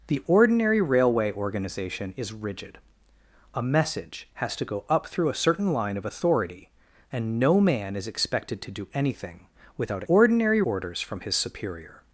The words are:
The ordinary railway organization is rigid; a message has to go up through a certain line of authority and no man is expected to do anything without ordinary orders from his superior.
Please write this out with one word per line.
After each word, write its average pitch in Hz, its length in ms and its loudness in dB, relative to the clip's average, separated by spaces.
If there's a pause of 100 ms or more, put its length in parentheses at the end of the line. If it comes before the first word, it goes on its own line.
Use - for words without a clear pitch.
The 139 200 -2
ordinary 220 540 4
railway 123 500 4
organization 98 840 -6
is 110 160 -8
rigid; 104 460 -10 (720)
a 123 80 -4
message 127 720 -2
has - 220 -6
to 131 80 -4
go 104 240 -6
up 160 180 2
through 165 220 0
a 131 60 -2
certain 180 360 0
line 104 260 -2
of 98 80 -8
authority 104 640 -2 (440)
and 113 240 -2
no 143 220 6
man 107 380 2
is 98 100 -6
expected - 540 -4
to - 100 -10
do 98 220 -8
anything 120 540 -4 (300)
without 101 300 -4
ordinary 220 560 4
orders 90 360 -4
from 95 200 -8
his 98 160 -4
superior. 85 640 -8 (120)